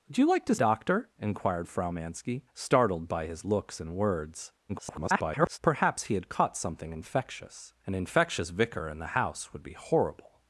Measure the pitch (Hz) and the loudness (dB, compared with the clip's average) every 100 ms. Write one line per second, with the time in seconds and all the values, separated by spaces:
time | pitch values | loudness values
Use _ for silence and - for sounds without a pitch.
0 | _ 180 302 370 - 240 113 110 - 190 | _ 4 6 6 2 4 4 4 2 0
1 | - _ 107 95 101 87 85 - 87 85 | -2 _ -4 0 0 0 -2 -2 -2 -2
2 | 82 85 - 127 _ - - 131 113 85 | -6 -8 -6 -6 _ -14 4 6 6 2
3 | 82 87 80 82 95 104 - - 80 87 | -2 -4 -4 -6 0 0 0 -10 -8 0
4 | 104 85 78 80 - _ - - - - | 0 0 -4 -12 -16 _ -10 -10 -8 -6
5 | 78 196 80 78 170 - - 143 180 - | 0 0 0 0 0 2 0 2 0 0
6 | - 98 - - 175 - 92 82 80 80 | -2 -2 -2 0 0 0 -6 -6 -8 -10
7 | - 135 - - - - - _ - 95 | -2 -4 -4 -14 -14 -18 -20 _ -6 -4
8 | 90 165 165 - 82 87 113 - 78 78 | 2 2 2 -2 -4 0 0 0 -6 -6
9 | 80 131 101 - - 87 65 - - 165 | -2 0 -2 -4 -12 -14 -14 -16 0 2
10 | 87 - - _ | 2 -2 -20 _